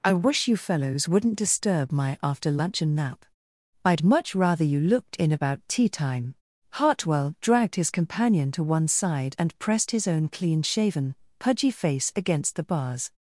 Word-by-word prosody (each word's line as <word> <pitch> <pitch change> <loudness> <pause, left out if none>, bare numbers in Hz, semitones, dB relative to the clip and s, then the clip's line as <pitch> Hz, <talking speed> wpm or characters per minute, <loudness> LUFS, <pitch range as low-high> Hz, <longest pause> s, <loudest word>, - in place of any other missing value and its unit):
I 195 - +5
wish 260 +11 +2
you 230 -3 +3
fellows 145 -6 -2
wouldn't 210 +5 +2
disturb 190 - +1
my 140 -1 -1
after 140 +2 -2
luncheon 155 +1 -1
nap. 150 -4 -4 0.6
I'd 170 -4 +3
much 285 - +4
rather 175 -3 +2
you 145 -2 +1
looked 215 +11 +1
in 165 -3 +2
about 140 -2 -1
tea 245 -3 +2
time." 130 -6 -4 0.4
Hartwell 160 - +1
dragged 230 -6 +3
his 170 -5 0
companion 175 -3 +1
to 165 - -2
one 160 0 +1
side 145 -5 0
and 165 -2 -3
pressed 220 +1 +1
his 220 -4 -1
own 155 -3 0
clean 160 -2 -1
shaven, 150 -7 -1 0.2
pudgy 260 +1 +2
face 150 - -1
against 180 -7 -1
the 170 - -4
bars. 130 -7 -4
165 Hz, 165 wpm, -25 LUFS, 145-205 Hz, 0.6 s, I